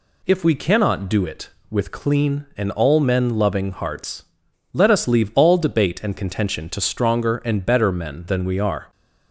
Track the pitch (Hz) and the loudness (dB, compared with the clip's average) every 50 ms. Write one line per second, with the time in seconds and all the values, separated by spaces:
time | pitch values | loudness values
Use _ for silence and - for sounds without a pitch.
0 | _ _ _ _ _ - 185 185 - 170 151 - - - 196 233 214 131 98 78 | _ _ _ _ _ 0 0 2 4 2 2 2 0 0 2 4 4 2 0 -2
1 | 98 92 107 104 92 80 78 - - - _ _ _ _ 107 104 95 - - - | -2 0 0 0 0 0 -6 -12 -16 -18 _ _ _ _ -2 -2 -2 -2 -10 -6
2 | - 143 147 143 147 143 139 143 143 - - - 101 101 - - 113 135 151 156 | -2 0 2 2 2 0 0 -4 -6 -10 -8 -4 -4 -4 0 2 2 4 4 4
3 | 147 127 123 127 123 120 117 110 107 101 92 98 95 98 92 - - 78 78 - | 4 2 2 2 2 0 2 2 2 2 2 0 -4 -4 -6 -6 -6 -6 -6 -8
4 | - - - - _ _ _ _ _ _ _ _ _ _ - 131 190 220 214 - | -10 -12 -14 -14 _ _ _ _ _ _ _ _ _ _ 0 2 4 4 4 2
5 | - 123 120 117 110 101 - 135 151 170 180 180 156 139 - 113 104 87 87 - | 2 0 2 2 0 2 2 4 4 4 4 4 0 0 2 2 0 0 0 -4
6 | - 101 95 - 101 90 - - 107 98 - - 78 80 - 101 - - - - | -6 -6 -6 -4 -6 -6 -2 -4 -4 -4 -4 -8 -8 -8 -6 -6 -6 -6 -2 -2
7 | 123 117 117 120 113 117 113 - - 120 107 101 90 - 123 123 113 98 92 87 | 0 0 0 0 0 -2 -4 -2 -4 -4 -4 -2 0 0 2 2 2 2 0 -2
8 | 85 76 69 80 85 90 98 92 90 92 92 95 104 101 80 71 - - _ _ | -4 -6 -8 -12 -4 -4 -2 -2 0 -2 -2 0 0 -2 -2 -4 -10 -16 _ _
9 | _ _ _ _ _ _ | _ _ _ _ _ _